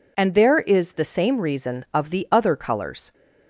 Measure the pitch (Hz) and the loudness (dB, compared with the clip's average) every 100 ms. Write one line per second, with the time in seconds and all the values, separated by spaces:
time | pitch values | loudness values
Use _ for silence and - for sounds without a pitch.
0 | _ - 196 180 233 311 - 190 175 - | _ -2 2 4 4 4 4 2 2 -4
1 | 151 - 196 262 165 139 123 123 - 147 | -2 0 0 0 -2 -4 -6 -8 -4 -4
2 | 147 185 - 220 208 147 - 107 80 65 | -2 -6 0 2 2 -2 -4 -4 -4 -8
3 | - _ _ _ | -10 _ _ _